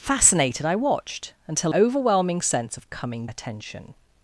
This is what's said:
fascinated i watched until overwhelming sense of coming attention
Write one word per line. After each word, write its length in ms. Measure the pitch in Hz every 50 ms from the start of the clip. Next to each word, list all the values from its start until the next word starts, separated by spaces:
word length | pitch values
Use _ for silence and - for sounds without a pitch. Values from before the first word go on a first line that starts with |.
fascinated 640 | - - 277 254 - - 220 165 139 127 120 - 139
i 100 | 156 180
watched 600 | 208 269 285 196 - - - - - - - _ _ _
until 260 | - 156 - - 160 156
overwhelming 680 | 175 214 240 254 285 254 240 202 190 185 180 175 175
sense 380 | - - - 123 117 113 -
of 100 | - - _
coming 340 | - - - 123 117 117 117
attention 680 | 117 - - - 123 110 107 - - - - - - - _ _ _ _ _